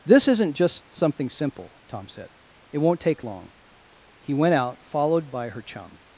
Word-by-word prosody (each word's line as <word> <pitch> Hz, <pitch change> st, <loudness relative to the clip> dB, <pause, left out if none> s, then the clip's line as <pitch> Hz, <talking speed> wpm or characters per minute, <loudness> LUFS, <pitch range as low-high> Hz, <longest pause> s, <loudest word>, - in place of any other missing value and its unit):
"This 265 Hz, +4 st, +8 dB
isn't 220 Hz, -, +3 dB
just 175 Hz, +3 st, -1 dB
something 145 Hz, -5 st, -1 dB
simple," 140 Hz, +1 st, -7 dB
Tom -, -, -13 dB
said. -, -, -15 dB, 0.4 s
"It 145 Hz, -, -4 dB
won't 165 Hz, +2 st, +3 dB
take 160 Hz, -7 st, -1 dB
long." 100 Hz, -6 st, -13 dB, 0.7 s
He 140 Hz, -, -5 dB
went 165 Hz, +4 st, +4 dB
out, 125 Hz, -3 st, -2 dB
followed 150 Hz, 0 st, 0 dB
by 120 Hz, -2 st, -7 dB
her 110 Hz, -, -13 dB
chum. -, -, -16 dB
150 Hz, 175 wpm, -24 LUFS, 130-170 Hz, 0.7 s, This